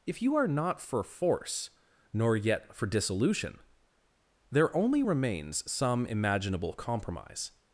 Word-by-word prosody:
If 180 +2 -5
you 265 +5 +3
are 290 - +4
not 150 +5 0
for - - -2
force, - - -1 0.4
nor 115 +1 +3
yet 110 +1 0
for - - -3
dissolution, - - +1 0.9
there 150 +3 +4
only 255 - +4
remains 120 - -1
some 125 -2 +1
imaginable 100 -4 -1
compromise. 105 -7 -6
120 Hz, 125 wpm, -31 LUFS, 105-170 Hz, 0.9 s, are